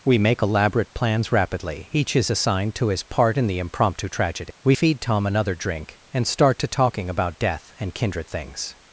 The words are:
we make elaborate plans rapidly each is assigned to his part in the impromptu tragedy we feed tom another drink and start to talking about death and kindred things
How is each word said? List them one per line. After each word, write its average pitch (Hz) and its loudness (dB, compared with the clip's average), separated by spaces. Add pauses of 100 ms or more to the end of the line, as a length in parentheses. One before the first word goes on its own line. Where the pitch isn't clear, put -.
we 127 4
make 107 4
elaborate 104 2
plans 110 0
rapidly 90 -2
each - -2
is 123 2
assigned 104 0
to 123 0
his 95 -2
part 113 2
in 127 2
the 92 -2
impromptu 92 -2
tragedy 85 -4 (120)
we 135 4
feed 147 2
tom 104 0
another 101 0
drink 85 -8 (140)
and 120 0
start 135 2
to 123 -2
talking 113 0
about 87 -2
death 90 -4
and 92 -6
kindred 87 -4
things - -10 (160)